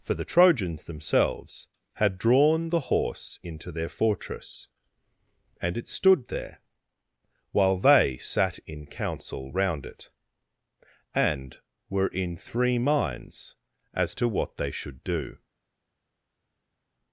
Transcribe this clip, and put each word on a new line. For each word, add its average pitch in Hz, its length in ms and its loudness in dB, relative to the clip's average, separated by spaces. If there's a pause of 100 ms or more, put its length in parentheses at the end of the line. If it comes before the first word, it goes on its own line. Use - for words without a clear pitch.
For - 140 -2
the 82 100 -4
Trojans 117 580 4
themselves 78 840 -2 (260)
had 98 240 0
drawn 151 520 4
the 165 200 -2
horse 71 540 -2
into 82 280 -6
their 80 180 -2
fortress, - 760 -2 (960)
and 90 160 -2
it 120 100 -8
stood 180 400 4
there 60 340 -6 (880)
while 95 260 4
they 92 400 4
sat - 420 0
in 76 280 -8
council 71 680 -6
round 82 340 0
it, - 240 -14 (1040)
and 73 460 -2 (300)
were 98 180 2
in 87 300 -2
three 123 400 -2
minds 90 760 -2 (380)
as 90 220 0
to 120 120 0
what 90 300 -2
they 71 140 -2
should 67 320 -10
do. 73 360 -2 (1700)